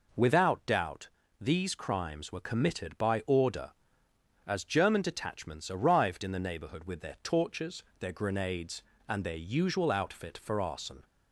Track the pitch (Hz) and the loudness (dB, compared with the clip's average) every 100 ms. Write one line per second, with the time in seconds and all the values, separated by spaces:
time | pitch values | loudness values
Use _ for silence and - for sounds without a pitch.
0 | _ - 120 165 185 117 - 104 82 - | _ 4 6 8 6 2 2 0 0 -8
1 | - _ _ _ 104 175 185 - - 95 | -16 _ _ _ 0 0 0 -6 -2 -2
2 | 85 76 - 90 - 117 160 - 82 - | -2 -6 -10 -10 -4 0 0 -2 -12 -2
3 | 110 113 - 135 127 90 67 _ _ _ | 0 0 4 4 4 -2 -10 _ _ _
4 | _ _ _ _ - 101 - 147 196 214 | _ _ _ _ -4 -4 0 4 4 4
5 | 180 - - - - 78 - 95 139 175 | 0 -2 -6 -6 -12 -12 -8 2 6 6
6 | 104 87 98 95 92 82 76 90 87 85 | 4 0 -4 -2 -2 -4 -8 -10 -8 -8
7 | 78 - - 165 165 - 160 - _ _ | -10 -10 0 0 0 -4 -8 -10 _ _
8 | 92 87 101 98 92 90 85 - _ _ | -8 -4 -2 0 -2 -4 -8 -12 _ _
9 | - 104 87 82 85 135 185 190 165 98 | -6 -4 -4 -6 -4 0 0 0 0 0
10 | 90 - 85 - - 107 90 67 - 67 | -2 -8 -14 -12 -4 -2 -2 -6 -12 -14
11 | _ _ _ | _ _ _